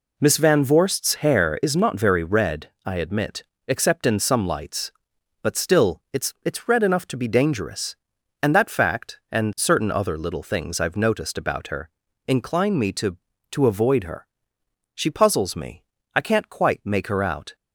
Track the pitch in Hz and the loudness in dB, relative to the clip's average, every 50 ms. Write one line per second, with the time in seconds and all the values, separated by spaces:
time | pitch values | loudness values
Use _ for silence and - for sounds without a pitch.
0 | _ _ _ _ 139 147 - - 156 156 151 147 139 123 147 160 185 196 - - | _ _ _ _ 4 4 4 6 4 4 4 4 4 4 4 4 4 2 -2 -4
1 | - - - - - 151 135 104 85 78 76 - - 156 139 175 214 226 - 101 | -2 -4 -4 0 0 2 4 4 2 2 0 -2 -2 -2 0 0 0 0 0 0
2 | 113 104 92 87 82 82 101 110 107 85 76 76 - _ _ _ _ 98 92 90 | 2 2 2 2 0 0 0 0 0 0 -4 -6 -10 _ _ _ _ -6 -4 -4
3 | 78 82 101 107 101 - _ - - _ _ _ _ - 135 - - 175 165 _ | -4 -4 -4 -4 -4 -6 _ -14 -16 _ _ _ _ -4 -4 0 2 0 0 _
4 | - 127 107 101 - - 131 120 98 87 80 71 76 - - - - - _ _ | 0 0 0 2 2 2 0 0 0 -2 -4 -6 -8 -10 -10 -10 -10 -10 _ _
5 | _ _ _ _ _ _ _ _ - 107 - - - - 185 165 120 92 80 - | _ _ _ _ _ _ _ _ -4 -4 -2 -2 0 2 4 4 4 4 0 -4
6 | _ _ - 131 - - - _ _ - - - - - 233 240 214 190 185 180 | _ _ -6 -6 -6 -6 -10 _ _ -6 -6 -6 -2 0 2 2 2 2 0 -2
7 | - - - 123 123 113 101 120 139 156 143 104 82 65 - - - - - _ | -2 -6 -8 -6 -4 0 2 2 2 2 0 -2 -6 -8 -8 -10 -10 -10 -10 _
8 | _ _ _ _ _ _ _ _ - 151 156 196 220 - - - 113 85 87 117 | _ _ _ _ _ _ _ _ 0 2 4 2 2 2 0 0 0 0 0 -4
9 | - - - _ _ _ - 113 110 107 101 - - - 170 - 107 101 - 98 | -8 -14 -20 _ _ _ -2 -2 -2 -2 -2 -2 2 2 2 2 2 0 -2 -2
10 | 101 92 82 78 80 85 87 73 - - 107 90 73 82 85 - 85 85 80 104 | -2 -2 -4 -4 -4 -6 -6 -6 -6 -4 -4 -4 -4 -6 -4 -4 -4 -2 -2 0
11 | 110 113 107 - 80 - - - 80 78 71 69 - - 73 71 73 _ _ _ | 0 0 0 -2 -6 -8 -10 -6 -6 -4 -6 -6 -6 -8 -10 -10 -10 _ _ _
12 | _ _ _ _ _ - 135 123 - - - 170 196 208 202 147 110 98 95 - | _ _ _ _ _ -2 0 0 0 -2 -2 -2 0 0 0 0 0 -2 -2 -2
13 | - 101 85 _ _ _ _ _ _ _ - 147 139 120 98 98 110 127 139 127 | -4 -4 -6 _ _ _ _ _ _ _ 0 2 2 2 4 2 2 2 2 0
14 | 90 82 73 - - _ _ _ _ _ _ _ _ _ _ _ _ _ _ - | 0 -4 -12 -14 -16 _ _ _ _ _ _ _ _ _ _ _ _ _ _ -6
15 | - 160 - - 220 214 - 123 98 90 - 87 71 60 - - _ _ _ _ | -6 -6 2 4 4 4 4 0 -2 -2 -4 -8 -10 -10 -12 -18 _ _ _ _
16 | _ _ _ 147 - - 220 214 - _ - - 185 143 - - _ 101 104 98 | _ _ _ -4 0 2 0 0 0 _ -4 0 0 0 0 0 _ -2 -2 -2
17 | 90 - 104 95 98 92 76 73 - - - _ _ _ | 0 0 -2 -2 0 -2 -4 -6 -10 -16 -20 _ _ _